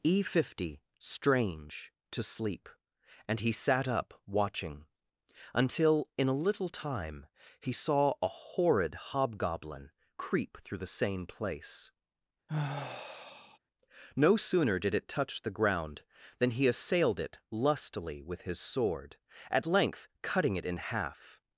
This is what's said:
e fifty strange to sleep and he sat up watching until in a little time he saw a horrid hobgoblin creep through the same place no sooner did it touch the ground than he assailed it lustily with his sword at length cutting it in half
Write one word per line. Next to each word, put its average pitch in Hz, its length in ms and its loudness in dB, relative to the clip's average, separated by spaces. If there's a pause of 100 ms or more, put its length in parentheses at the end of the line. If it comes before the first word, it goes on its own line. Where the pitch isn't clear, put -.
e 190 200 4
fifty 90 580 -2 (180)
strange 92 920 0 (180)
to - 140 -4
sleep - 460 -2 (580)
and 113 120 -2
he 113 120 2
sat 131 360 2
up 117 380 -4
watching 95 600 -2 (680)
until 151 640 4
in 135 100 2
a 135 140 0
little 185 280 -2
time 80 580 -6 (340)
he 127 140 -2
saw 143 480 4
a - 60 2
horrid 120 680 2 (160)
hobgoblin 85 840 -4 (240)
creep - 460 -2
through - 160 -8
the 92 200 -4
same 95 300 -2
place - 640 -6 (2250)
no 165 200 6
sooner 127 420 4
did 98 160 0
it - 120 -2
touch - 360 -4
the 98 140 -8
ground 87 460 0 (360)
than 123 120 2
he 131 160 2
assailed 131 520 4
it - 220 -8 (100)
lustily 107 720 -2
with 85 200 -8
his 87 160 -4
sword 82 580 0 (340)
at 160 240 0
length 160 340 0 (140)
cutting 139 340 0
it 85 80 -6
in 87 120 -2
half - 640 -8 (160)